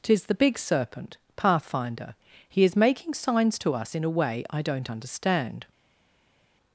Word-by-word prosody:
"'Tis 215 -6 +3
the 210 - 0
Big 275 +2 +4
Serpent, - - -3 0.2
Pathfinder; 135 - -1 0.3
he 195 - +3
is 185 -2 +5
making 255 +9 +3
signs 230 -4 +1
to 155 -6 -1
us 115 +5 -6
in 160 -1 -3
a 160 - 0
way 145 -8 -1
I 150 0 -3
don't 130 -5 -4
understand." 125 - -3
165 Hz, 150 wpm, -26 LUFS, 130-220 Hz, 0.3 s, is